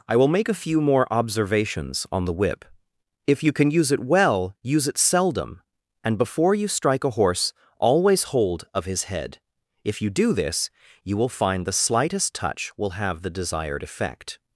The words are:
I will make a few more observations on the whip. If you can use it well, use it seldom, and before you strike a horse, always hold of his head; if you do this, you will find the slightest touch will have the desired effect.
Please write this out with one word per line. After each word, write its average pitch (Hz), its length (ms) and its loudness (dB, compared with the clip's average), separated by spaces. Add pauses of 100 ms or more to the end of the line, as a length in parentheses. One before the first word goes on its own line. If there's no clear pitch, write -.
I 113 80 0
will 131 120 8
make 190 220 2
a 160 280 -2
few 156 40 4
more 135 300 4
observations 107 1000 -2
on 92 140 0
the 87 80 -2
whip. 90 320 -2 (640)
If 143 160 2
you 151 100 4
can 147 180 4
use 156 200 2
it 143 80 2
well, 123 640 2
use 135 260 0
it 143 100 -4
seldom, 123 640 0 (420)
and 113 140 0
before 160 380 2
you 208 120 -2
strike 135 360 0
a 127 120 -2
horse, 92 380 2 (240)
always 175 460 4
hold 95 500 0
of 92 120 -2
his 92 200 -4
head; 73 320 -8 (460)
if - 180 -4
you 107 80 -2
do 196 240 0
this, 85 360 -2 (340)
you 101 140 -2
will 113 300 0
find 95 180 -2
the 117 420 0
slightest 190 260 -4
touch - 440 -6
will 98 240 -4
have 90 200 -4
the 90 140 -8
desired 80 480 -4
effect. - 560 -10 (160)